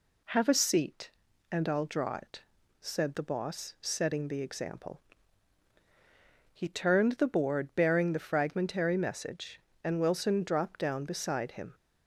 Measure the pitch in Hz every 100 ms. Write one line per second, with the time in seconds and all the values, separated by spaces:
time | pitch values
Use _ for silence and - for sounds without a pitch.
0 | _ _ - 233 233 269 - 180 139 _
1 | - _ _ _ _ 170 160 147 151 160
2 | 131 - - - _ _ _ _ - -
3 | 151 143 151 131 123 - - - - -
4 | 160 151 143 139 135 - 107 - - -
5 | _ _ _ _ _ _ _ _ _ _
6 | _ _ _ _ _ _ 175 - 180 185
7 | 226 240 277 175 139 143 139 - 165 170
8 | 175 156 - 151 147 180 185 190 170 185
9 | 147 - - 175 - - _ _ 160 165
10 | 165 175 214 202 190 160 180 - 151 135
11 | 143 175 - 135 120 - - - _ _